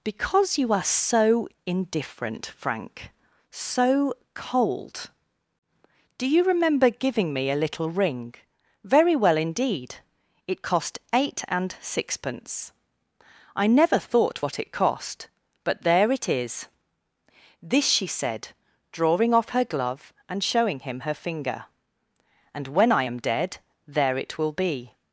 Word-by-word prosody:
"Because 365 - +1
you 250 -6 +1
are 195 - +1
so 225 -1 +4 0.2
indifferent, 180 -5 -5
Frank; - - -7 0.4
so 260 +1 +1 0.2
cold. 250 0 -3 1.1
Do 255 - -2
you 325 +6 +5
remember 325 -8 +4
giving 230 - -1
me 135 0 -1
a 145 +2 -1
little 160 +1 -2
ring?" 140 -11 -2 0.5
"Very 310 - +5
well 180 - +4
indeed. 165 - -2 0.5
It 185 - -5
cost 165 -4 -1 0.2
eight 265 +4 +1
and 185 +1 -2
sixpence." - - -5 0.9
"I 200 - +2
never 300 +9 +6
thought 240 -1 +1
what - - -4
it - - -7
cost; - - -1 0.4
but - - -1
there 180 +7 +4
it 265 - -1
is." 120 -2 -2 1.0
This 270 - +2
she - - +4
said, - - -4 0.4
drawing 175 +8 +2
off 230 +2 +3
her 250 - +3
glove 130 - -5 0.2
and 195 +2 -4
showing 215 - +1
him 130 +2 -8
her 150 - -1
finger. 150 -5 -6 0.9
"And 145 -2 -8
when 200 - +4
I 130 - +4
am 125 -1 -5
dead, - - -2 0.3
there 140 -3 +1
it - - -7
will 155 -1 -1
be. 145 -9 -3
185 Hz, 130 wpm, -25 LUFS, 150-250 Hz, 1.1 s, never